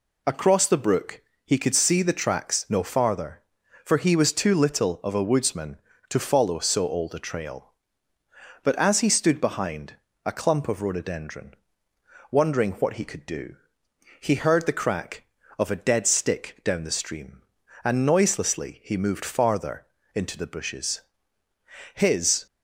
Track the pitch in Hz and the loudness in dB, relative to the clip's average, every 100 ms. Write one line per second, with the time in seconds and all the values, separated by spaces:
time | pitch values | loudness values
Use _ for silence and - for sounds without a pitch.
0 | _ _ - - 190 190 - 160 110 90 | _ _ -4 2 4 4 4 2 4 2
1 | - - _ _ _ 131 131 - - 180 | 0 -18 _ _ _ 0 2 2 2 2
2 | 175 170 - 95 - - - 104 87 131 | 0 0 -2 -2 -2 -6 0 -2 0 0
3 | 120 92 76 - _ _ _ - - 151 | 2 0 -6 -14 _ _ _ -20 0 2
4 | 180 165 147 - 208 185 143 - 101 85 | 4 4 4 2 2 4 2 2 -2 0
5 | 101 101 98 127 127 87 76 71 _ _ | -2 0 2 2 2 -6 -12 -14 _ _
6 | _ 131 - 143 107 82 - 104 87 85 | _ -4 2 2 2 0 -2 0 0 -2
7 | 80 82 - 85 76 67 _ _ _ _ | -4 -8 -10 -8 -8 -12 _ _ _ _
8 | _ _ _ - - - 139 - 185 208 | _ _ _ -20 -20 -4 -2 2 2 2
9 | 226 - 170 135 113 - 92 78 73 - | 2 2 2 2 -2 -2 -6 -6 -12 -18
10 | _ _ 107 - - 151 143 95 101 90 | _ _ -8 -2 0 0 -2 -4 -4 -4
11 | 90 85 78 - 71 _ _ _ _ _ | -6 -8 -10 -14 -18 _ _ _ _ _
12 | _ - - 135 156 127 104 - - - | _ -20 0 2 2 2 0 0 -4 -2
13 | - 82 - 76 62 - _ _ _ _ | -10 -12 -10 -8 -8 -16 _ _ _ _
14 | _ - - 135 160 165 160 147 - 90 | _ -10 0 2 4 2 2 -2 -2 -2
15 | - - _ _ _ - 104 95 - 117 | -6 -18 _ _ _ -4 -2 0 2 2
16 | - - - 98 - - - 87 80 - | 2 0 0 -2 -6 -6 -4 -2 -4 -6
17 | - 78 67 - _ _ _ - 120 127 | -6 -10 -12 -20 _ _ _ -6 -2 2
18 | 135 175 196 - 95 - 69 - - 101 | 4 4 4 0 -4 -4 -8 -12 -6 -2
19 | 101 92 - - 120 104 78 57 _ _ | -2 -2 -4 0 2 0 -4 -10 _ _
20 | _ 107 90 - 82 80 - 67 - - | _ -6 -6 -6 -8 -8 -10 -8 -8 -8
21 | _ _ _ _ _ _ _ - - - | _ _ _ _ _ _ _ -20 -20 0
22 | 196 101 82 - - _ | 2 4 2 -2 -4 _